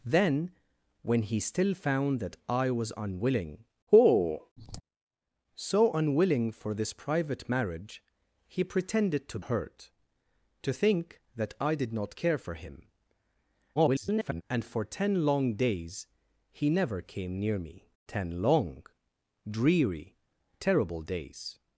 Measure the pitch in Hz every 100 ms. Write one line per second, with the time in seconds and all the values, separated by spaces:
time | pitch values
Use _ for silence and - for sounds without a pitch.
0 | 117 160 196 139 175 _ _ _ _ _
1 | 101 120 104 107 - - 202 190 143 135
2 | 139 131 92 - - 123 131 120 110 -
3 | 104 92 120 123 80 76 - _ _ 208
4 | 240 113 85 78 - - - - _ _
5 | _ _ _ _ _ - - 196 226 156
6 | 156 139 190 131 113 - 107 104 110 -
7 | - 160 160 123 - 127 104 82 107 -
8 | _ _ _ _ _ - 180 185 185 220
9 | 202 147 - 104 - 113 78 _ - _
10 | _ _ _ _ _ _ 143 127 214 185
11 | 165 - _ 113 110 - 143 156 123 110
12 | 104 - 170 151 - 80 78 67 _ _
13 | _ _ _ _ _ _ _ - 160 135
14 | - 214 - 85 - 123 - - 107 -
15 | 202 190 147 143 131 107 123 95 82 -
16 | - _ _ _ _ - 147 175 160 95
17 | - - 90 92 104 101 80 80 _ _
18 | - 107 90 87 107 156 87 65 - _
19 | _ _ _ _ 107 107 131 180 117 82
20 | - _ _ _ _ _ - 180 90 82
21 | 87 90 67 - - - _